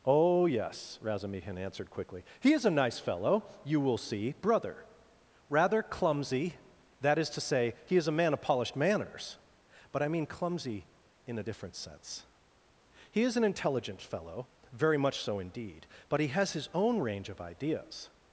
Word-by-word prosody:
"Oh, 175 +6 +6
yes," - - -3
Razumihin 100 -2 -5
answered 95 +1 -8
quickly. 90 0 -9 0.2
"He 270 +4 +7
is 305 -6 +2
a 215 - +7
nice 135 -7 +2
fellow, 205 +3 +1 0.2
you 150 +1 +2
will 130 -6 +2
see, 115 +5 -4
brother. 220 +7 0 0.6
Rather 220 +4 +5
clumsy, 145 -3 0 0.5
that 145 +2 +5
is 160 -2 +1
to 150 - -4
say, 120 -4 +1
he 185 - +3
is 170 -3 +3
a 160 -1 +1
man 170 -3 +4
of 135 - -1
polished 120 -4 +1
manners, - - 0 0.5
but 140 - -2
I 145 - +2
mean 160 0 -1
clumsy 145 - -5 0.4
in - - -7
a - - -5
different - - -10
sense. - - -10 0.9
He 215 - +3
is 250 -1 +2
an 240 - +3
intelligent 130 - 0
fellow, - - -9 0.2
very 155 +5 +3
much 140 -1 +1
so 100 - -3
indeed, 90 -3 -11 0.2
but 145 - +2
he 150 - +3
has 195 +5 +1
his 155 -4 -5
own 215 +6 +3
range 100 -4 -3
of 95 -3 -12
ideas... 85 -1 -6
145 Hz, 170 wpm, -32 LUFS, 110-175 Hz, 0.9 s, He